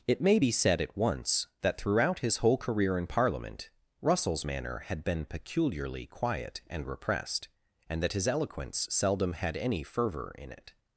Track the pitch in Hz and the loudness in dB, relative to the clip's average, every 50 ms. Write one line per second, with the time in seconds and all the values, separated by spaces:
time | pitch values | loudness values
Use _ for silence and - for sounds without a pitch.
0 | _ - 123 - 165 190 208 220 147 120 110 - - 101 87 80 78 - - 95 | _ 0 0 4 6 6 6 6 6 4 4 4 4 4 4 4 0 -4 0 0
1 | 110 117 78 64 58 - - - - _ _ _ - 92 - - - 101 101 113 | 0 2 0 0 -2 0 0 0 -2 _ _ _ -2 0 0 0 0 2 4 4
2 | 123 170 185 - - 117 - - - 113 127 123 - - 110 107 98 95 92 90 | 4 2 0 0 0 0 0 4 4 4 4 4 0 -2 2 2 2 4 2 0
3 | 87 - - 117 123 120 73 62 57 55 55 - - - _ _ _ _ _ _ | -2 0 2 2 2 2 0 -2 -6 -8 -10 -12 -16 -18 _ _ _ _ _ _
4 | - 143 180 175 - - 82 73 76 73 69 69 64 60 62 - - - 98 78 | 2 2 2 2 2 0 -2 -2 -2 -2 -4 -4 -4 -6 -8 -8 -4 -4 -6 -2
5 | - 92 87 80 76 - - 82 - - - 165 165 139 90 71 69 67 64 65 | -2 -2 -2 -2 -4 -6 -8 -12 -10 -4 -2 0 0 0 0 -2 -4 -4 -6 -8
6 | - - - - - 120 110 - - - _ - _ _ - 82 - 65 65 - | -10 -12 -6 -4 -2 -2 -2 -4 -6 -8 _ -14 _ _ -8 -6 -6 -6 -8 -6
7 | - - 101 62 - - - - - - _ _ _ _ _ _ _ _ 80 82 | -2 -2 -2 -2 -2 -6 -6 -8 -8 -10 _ _ _ _ _ _ _ _ -2 -2
8 | 85 - - 101 90 123 123 156 151 - - - 69 60 - - - - - - | 0 0 0 0 0 0 0 0 -2 -4 -6 -8 -8 -6 -6 -6 -4 -2 -2 0
9 | - 95 101 92 95 90 82 - 92 82 76 76 87 127 113 80 69 - - 120 | 2 2 2 2 0 -2 0 -2 -2 -2 -2 -2 -2 -2 -2 -2 -4 -4 -2 -2
10 | 120 110 80 69 57 50 50 - 67 65 - - _ - _ _ _ _ _ | -2 0 -2 -4 -8 -10 -10 -14 -14 -14 -14 -16 _ -20 _ _ _ _ _